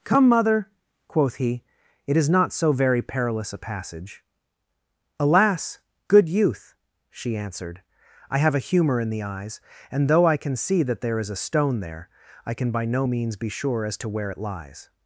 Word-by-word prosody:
"Come, 270 -1 +6
mother," 220 -3 +4 0.4
quoth 140 -6 +1
he, 120 -2 -3 0.4
"it 140 +2 +2
is 155 -2 +3
not 185 +1 +4
so 160 -2 +2
very 130 -3 +2
perilous 115 -5 -3
a - - -8
passage." 95 -2 -10 0.9
"Alas! 180 +5 +3 0.3
good 205 -2 +8
youth," 185 - 0 0.4
she 120 -3 -6
answered, 95 -3 -9 0.5
"I 135 - 0
have 155 0 +3
a 140 - -1
humor 155 -9 +2
in 115 -1 -3
the 110 -1 -4
eyes, 100 +1 -8 0.3
and 140 +1 0
though 170 +3 +6
I 160 -2 +4
can 140 -2 -4
see 180 +9 +1
that 120 -6 -4
there 115 -2 -2
is 110 -2 -5
a 100 -2 -5
stone 145 -8 0
there 85 0 -11 0.4
I 115 - -5
can 120 0 -2
by 115 0 -2
no 130 +3 -1
means 120 -3 -2
be 110 +2 -6
sure 115 0 -3
as 105 -1 -4
to 115 - -7
where 105 -1 -4
it 95 - -9
lies." 95 -9 -10
120 Hz, 185 wpm, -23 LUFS, 105-155 Hz, 0.9 s, good